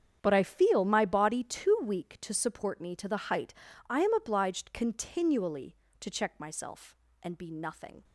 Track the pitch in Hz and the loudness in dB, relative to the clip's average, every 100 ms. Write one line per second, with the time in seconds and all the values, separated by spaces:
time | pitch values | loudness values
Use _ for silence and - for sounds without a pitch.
0 | _ _ 202 196 185 - 392 294 190 214 | _ _ 4 4 2 4 4 6 4 4
1 | 214 196 208 247 254 - 381 440 226 190 | 4 4 2 2 -6 -2 2 2 2 -4
2 | - - - 208 240 - 202 - 175 180 | -6 -16 -8 -2 -2 -2 -6 -6 -8 -8
3 | 196 202 - 180 - - - - - 254 | -6 -6 -2 -4 -4 -16 -20 -20 -4 0
4 | 403 440 440 208 190 180 - - 233 214 | 2 2 0 0 0 -4 -12 -4 -4 -4
5 | - 339 339 269 180 147 131 _ _ _ | -8 -2 2 2 0 -6 -10 _ _ _
6 | - - 196 _ 151 - - - - _ | -10 -4 -6 _ -12 -10 -12 -14 -20 _
7 | _ _ 175 170 175 160 165 - - - | _ _ -12 -10 -10 -8 -8 -10 -18 -18
8 | _ | _